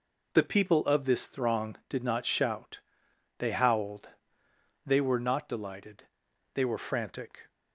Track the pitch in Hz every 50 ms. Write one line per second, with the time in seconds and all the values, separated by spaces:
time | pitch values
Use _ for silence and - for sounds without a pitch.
0 | _ _ _ _ _ _ _ 165 151 - - 202 190 185 170 156 - - 143 147
1 | 131 131 127 - - - - 139 127 117 117 110 110 110 107 - _ _ - 127
2 | 120 123 113 120 - - - - 139 117 110 107 - _ - - _ _ _ _
3 | _ _ _ _ _ _ _ _ 127 120 101 92 127 123 117 110 104 101 104 104
4 | - - - _ _ _ _ _ _ _ _ _ _ _ _ _ _ 135 135 143
5 | 139 131 127 120 123 123 131 147 - - 123 110 104 98 95 101 - 107 104 -
6 | - _ _ _ _ _ _ _ _ _ _ 139 131 123 113 101 - - 139 123
7 | 113 98 - - 120 - - - - _ _ _ _ _